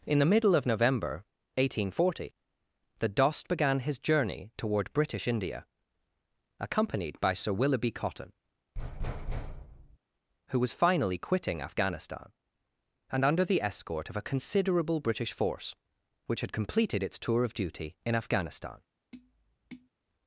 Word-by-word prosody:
In 145 Hz, -, +2 dB
the 140 Hz, -, +6 dB
middle 205 Hz, +2 st, +6 dB
of 145 Hz, -, +2 dB
November 120 Hz, +1 st, +2 dB, 0.3 s
eighteen 115 Hz, -7 st, +1 dB
forty 175 Hz, -, 0 dB, 0.6 s
the 115 Hz, -, 0 dB
Dost 135 Hz, -, +2 dB
began 140 Hz, -6 st, +2 dB
his 140 Hz, 0 st, -2 dB
journey 135 Hz, -8 st, +1 dB
toward 105 Hz, 0 st, -2 dB
British 150 Hz, -3 st, 0 dB
India, 115 Hz, -6 st, -2 dB, 0.9 s
accompanied 105 Hz, -, -2 dB
by -, -, +3 dB
Sir 105 Hz, -, +1 dB
Willoughby 125 Hz, +1 st, +2 dB
Cotton, -, -, -6 dB, 2.2 s
who 130 Hz, -, +2 dB
was 125 Hz, -1 st, +2 dB
finally 165 Hz, -, +3 dB
quitting 170 Hz, -, -1 dB
Afghanistan, 70 Hz, -, -3 dB, 0.8 s
and 135 Hz, 0 st, +2 dB
under 165 Hz, +6 st, +4 dB
the 185 Hz, -1 st, +2 dB
escort 85 Hz, -6 st, -2 dB
of -, -, -11 dB
a 105 Hz, -, -2 dB
considerable 165 Hz, +2 st, +1 dB
British 115 Hz, -1 st, -1 dB
force -, -, -2 dB, 0.5 s
which -, -, -1 dB
had -, -, -5 dB
completed 210 Hz, -, 0 dB
its -, -, -2 dB
tour 120 Hz, +1 st, +2 dB
of 120 Hz, -, -3 dB
duty 85 Hz, -4 st, -5 dB
in 115 Hz, 0 st, +1 dB
Afghanistan. 115 Hz, -4 st, -2 dB
130 Hz, 125 wpm, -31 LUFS, 110-155 Hz, 2.2 s, the